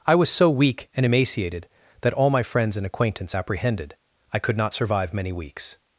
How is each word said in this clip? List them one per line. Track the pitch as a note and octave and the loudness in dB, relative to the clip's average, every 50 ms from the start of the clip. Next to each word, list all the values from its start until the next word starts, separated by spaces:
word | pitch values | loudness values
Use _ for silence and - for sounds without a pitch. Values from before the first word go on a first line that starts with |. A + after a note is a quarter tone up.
| _ | _
I | - D#3+ | 4 4
was | F3 E3 - | 4 4 2
so | - - F3+ E3 | 4 4 4 4
weak | C#3+ B2+ D3 C#3 A#2+ - - _ _ | 6 4 2 2 2 -2 -12 _ _
and | - C3 | 0 2
emaciated | B2 A#2+ B2+ C3 - - A2+ G2 F2 F2 F2 F2+ _ _ _ _ _ _ - | 4 4 4 2 2 0 -2 -4 -4 -6 -8 -12 _ _ _ _ _ _ -2
that | - B2 - | -2 -2 2
all | - C3+ C#3+ | 2 2 2
my | C#3 B2+ | 2 2
friends | A2+ - - B2 A2+ A2 G2+ | -2 0 0 0 0 0 -2
and | G#2 G2 | -4 -4
acquaintance | F#2 - - A#2+ A2+ G2 - F#2+ F2 - | -6 -2 -2 -2 -2 -2 -6 -6 -4 -4
apprehended, | F#2+ F2+ - G#2 F2+ - B2 A2+ E2+ D2 D2 - _ _ _ _ _ _ _ | -4 -4 -4 -6 -2 0 -2 -2 -2 -6 -10 -14 _ _ _ _ _ _ _
I | - G#2+ | -6 -4
could | - - A2+ | -2 -2 0
not | G#2+ A2 G#2+ - | 0 0 -2 0
survive | - B2 G2+ G#2+ G2 F#2 F2 F#2+ | -2 -2 0 0 -2 -2 -2 -4
many | G#2 F#2 F#2 | -6 -4 -4
Weeks. | F2+ F2 D#2+ C#2 _ - - - - _ _ _ _ | -6 -8 -10 -10 _ -8 -8 -8 -8 _ _ _ _